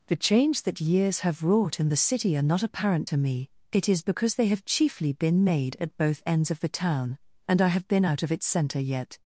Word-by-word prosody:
The 175 - +1
change 240 - +3
that 185 -3 -4
years 185 +3 +2
have 170 -3 -3
wrought 190 -1 +2
in 155 -1 +1
the 150 - 0
city 210 - +2
are 140 - -1
not 165 +7 +1
apparent 205 -6 -1
to 150 - -2
me. 135 -1 -2 0.2
It 200 -1 +1
is 180 -5 +2
because 215 +5 -1
they 240 -4 +2
have 200 -1 -1
chiefly 235 - 0
been 165 +6 +2
made 140 -8 0
at 165 -2 -6
both 150 -2 0
ends 160 -1 +1
of 165 -1 -5
the 165 - -2
town, 140 -8 -3 0.3
and 185 +1 +3
I 185 - +5
have 185 +1 -1
been 195 -2 +3
out 155 -4 0
of 165 -1 -3
its 160 - -2
centre 145 -5 0
yet. 135 -2 -5
170 Hz, 240 wpm, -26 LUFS, 150-195 Hz, 0.3 s, I